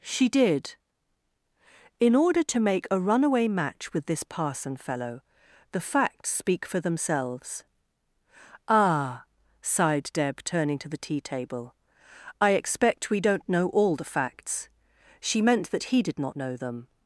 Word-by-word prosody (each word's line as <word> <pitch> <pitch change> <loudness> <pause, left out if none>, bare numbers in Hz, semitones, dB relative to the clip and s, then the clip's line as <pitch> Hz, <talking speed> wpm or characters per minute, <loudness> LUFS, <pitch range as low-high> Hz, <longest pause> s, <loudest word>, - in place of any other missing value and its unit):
"She 260 - +2
did." 275 - +2 1.2
"In 235 0 +6
order 340 +5 +5
to 250 -6 0
make 200 -4 +1
a 195 -1 +2
runaway 235 +5 +3
match 195 -5 -4
with 160 -4 -4
this 165 -2 -2
parson 140 -4 -5
fellow. 125 -2 -7 0.5
The 190 - -3
facts 275 - 0
speak 185 -3 -1
for 185 - -3
themselves." 150 -7 -3 1.0
"Ah!" 170 - +3 0.4
sighed 150 -3 +1
Deb, 145 -4 -2
turning 150 -5 -1
to 150 - -12
the 155 - -7
tea 150 -2 -5
table, 125 -3 -8 0.6
"I 205 0 +6
expect 225 +4 +1
we 210 - +2
don't 200 -1 +1
know 180 0 +2
all 200 -6 +3
the - - -9
facts." - - -4 0.5
She 225 - 0
meant 230 -5 +3
that - - -2
he 255 -1 +3
did 155 -9 -5
not 140 -1 -5
know 130 -3 -6
them. 125 -1 -9
175 Hz, 150 wpm, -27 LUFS, 140-220 Hz, 1.2 s, In